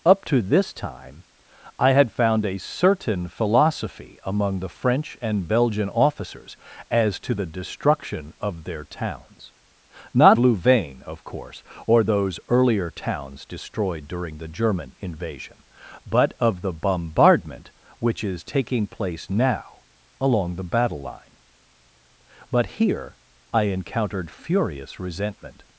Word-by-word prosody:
Up 190 +3 +6
to 135 -5 +3
this 160 - +2
time - - -12 0.5
I 130 +2 +5
had 135 -3 +5
found 110 -2 +2
a 95 -2 -2
certain 110 - 0
philosophy 120 - 0
among 100 -1 -1
the 95 0 -6
French 130 - -2
and 105 -6 -2
Belgian 110 -1 +1
officers 140 +7 -1 0.3
as 110 -5 +2
to - - -3
the 100 -2 -4
destruction 90 - -2
of 90 -6 -5
their 80 -4 -8
towns. - - -9 0.6
Not - - +9
Louvain, 110 - +3
of - - -11
course, - - -12 0.2
or 115 0 +6
those 100 -4 0
earlier 120 -8 +3
towns 70 -3 -7
destroyed 90 -8 -5
during 85 -1 -7
the 80 +1 -11
German 90 - -2
invasion, 90 -6 -9 0.4
but - - +3
of 115 -6 +2
the 95 -2 -4
bombardment 85 -1 +3 0.3
which 115 -1 -1
is 90 -6 -5
taking 125 -5 -1
place 90 -5 -7
now 115 +2 -1 0.4
along 105 -10 +1
the 95 - -7
battle 115 -2 0
line. 70 - -13 1.1
But - - +3
here - - -2 0.4
I 110 -2 +4
encountered 95 -2 -3
furious 80 - -3
resentment. 95 +3 -7
105 Hz, 130 wpm, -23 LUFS, 90-120 Hz, 1.1 s, Not